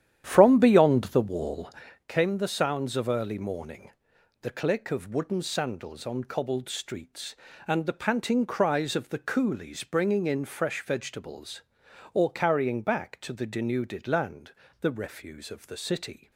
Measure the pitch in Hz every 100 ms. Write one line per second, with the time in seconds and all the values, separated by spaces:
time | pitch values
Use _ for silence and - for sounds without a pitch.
0 | _ _ - - 214 262 240 190 156 135
1 | - 131 104 90 73 73 85 - - -
2 | - 165 180 196 196 - 147 143 135 127
3 | 117 120 107 104 98 90 80 - - _
4 | _ _ _ _ - - 160 220 - 131
5 | 92 123 160 190 170 - 139 92 85 78
6 | 123 123 127 - 131 127 127 - - -
7 | - - - - - - - 160 160 -
8 | - 240 - 240 240 - 180 147 156 156
9 | - - - 262 247 113 78 73 - 165
10 | 190 208 165 139 139 - 156 - - 139
11 | - 110 - 71 73 - _ _ _ -
12 | - - 170 - 175 151 127 120 107 208
13 | - - - 117 113 113 117 127 117 98
14 | 120 160 113 76 - _ - _ 165 113
15 | 98 - 82 78 - 78 - 90 - 170
16 | - - _